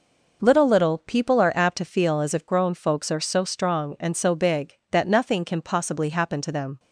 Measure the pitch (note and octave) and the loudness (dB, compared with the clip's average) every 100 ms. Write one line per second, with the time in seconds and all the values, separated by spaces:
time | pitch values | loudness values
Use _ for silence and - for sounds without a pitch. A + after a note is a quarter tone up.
0 | _ _ _ _ G#3 D4 C#4 G3+ E3 D#3+ | _ _ _ _ 4 6 6 4 2 0
1 | - A#3+ B3 B3+ F3 - F3 - F3 - | -2 -2 2 2 2 2 0 -2 -4 0
2 | E3+ D3+ D3+ D#3+ _ F3+ F#3 F3 E3 D3+ | 0 0 -2 -4 _ 0 0 -2 -2 -2
3 | - D#3 - F#3 F#3+ - F#3 E3 D3 D3 | -2 -6 -2 -2 -4 -4 -2 -2 -6 -6
4 | E3+ E3 F#3 E3 F3+ D#3 C#3 _ _ F3 | -6 -2 -2 0 0 -2 -6 _ _ -2
5 | F3+ G#3+ - G3 E3 E3+ - F3 - E3 | 2 0 0 -4 -2 -6 -2 -4 -4 -4
6 | D3+ E3+ E3 D3 C#3+ D3 C3+ C#3 _ | -4 -2 -4 -4 -6 -6 -6 -10 _